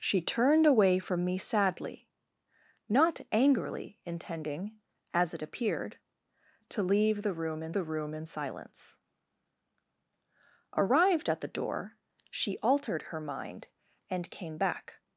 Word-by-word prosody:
She 195 - +3
turned 275 - +4
away 210 -11 +7
from 180 -1 -2
me 180 +1 0
sadly, 195 -1 0 0.8
not 305 +9 +4
angrily 250 -3 +2
intending, 170 +4 -6 0.3
as 175 -1 +3
it - - -6
appeared, 220 +8 -3 0.7
to 215 - -1
leave 205 +2 +3
the 205 -2 0
room 160 -1 -4
in 160 +1 -7
the 190 +1 0
room 155 -1 -4
in 155 +1 -7
silence. 165 - -6 1.8
Arrived 325 - +4
at - - 0
the - - -4
door, - - -5 0.3
she 200 -5 -1
altered 260 - +1
her 160 - -5
mind, 150 -2 -8 0.4
and 180 -1 -3
came 160 -5 -9
back. - - -2
190 Hz, 125 wpm, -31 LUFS, 165-225 Hz, 1.8 s, away